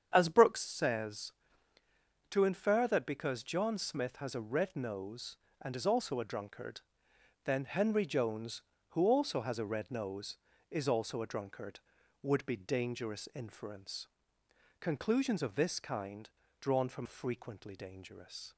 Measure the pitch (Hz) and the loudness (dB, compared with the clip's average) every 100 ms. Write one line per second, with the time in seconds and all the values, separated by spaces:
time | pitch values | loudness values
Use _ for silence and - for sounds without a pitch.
0 | _ 185 165 226 226 - - - 147 113 | _ 6 8 8 8 6 -8 0 0 2
1 | 110 104 - _ _ _ _ _ _ _ | -2 -8 -14 _ _ _ _ _ _ _
2 | _ _ _ 202 196 180 202 214 240 190 | _ _ _ 4 4 4 4 4 4 2
3 | 131 143 147 123 - 170 220 214 - 147 | 0 -4 -2 -4 -2 0 0 -2 -4 -2
4 | 127 - 135 123 107 139 190 143 120 98 | -4 -4 -6 -6 -2 0 0 -2 -4 -4
5 | 95 120 - - _ _ 139 127 160 240 | -6 -8 -12 -14 _ _ -6 0 2 2
6 | - 123 107 113 101 - 113 110 _ _ | 0 -4 -2 -6 -6 -10 -10 -10 _ _
7 | _ _ _ _ - 135 135 156 220 214 | _ _ _ _ -2 -2 -2 0 2 2
8 | 170 147 117 110 117 - _ _ _ 160 | 2 2 2 0 -8 -10 _ _ _ 2
9 | 190 269 285 139 123 117 104 107 107 120 | 4 4 2 -2 -2 -2 -2 -4 -4 -4
10 | 98 98 101 - _ _ _ 165 135 117 | -4 -6 -10 -14 _ _ _ -2 2 2
11 | 113 123 110 113 101 - 101 - _ _ | 2 -4 -4 -4 -6 -10 -10 -12 _ _
12 | _ _ 139 139 - 113 92 127 120 120 | _ _ 2 2 2 -4 0 0 0 -2
13 | 113 104 - 143 110 - 104 101 95 - | -4 -6 -8 -10 -10 -10 -10 -10 -10 -12
14 | - _ _ _ _ _ _ _ 175 143 | -12 _ _ _ _ _ _ _ -4 -2
15 | - 240 262 196 120 95 175 - - 120 | 2 2 2 0 0 2 0 0 -4 -4
16 | 98 104 110 _ _ _ 139 131 127 - | -4 -10 -16 _ _ _ 0 2 2 -4
17 | 120 - 127 120 - 101 107 98 98 95 | -10 -6 -4 -4 -8 -12 -14 -12 -12 -12
18 | 92 95 90 - - | -14 -16 -14 -14 -14